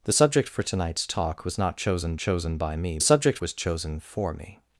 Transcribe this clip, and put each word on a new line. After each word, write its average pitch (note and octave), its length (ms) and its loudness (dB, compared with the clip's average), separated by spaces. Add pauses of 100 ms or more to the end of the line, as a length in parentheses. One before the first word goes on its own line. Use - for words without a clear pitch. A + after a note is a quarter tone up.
The G#2+ 100 0
subject D3 360 6
for - 140 -4
tonight's E2+ 440 -2
talk E2 380 -4
was F2 140 -4
not F#2 180 0
chosen E2+ 400 0
chosen E2 400 0
by D#2 180 -2
me E2 280 -4
subject D3 400 4
was E2+ 140 -6
chosen D#2+ 440 -4
for F2 360 -4
me. - 260 -16 (180)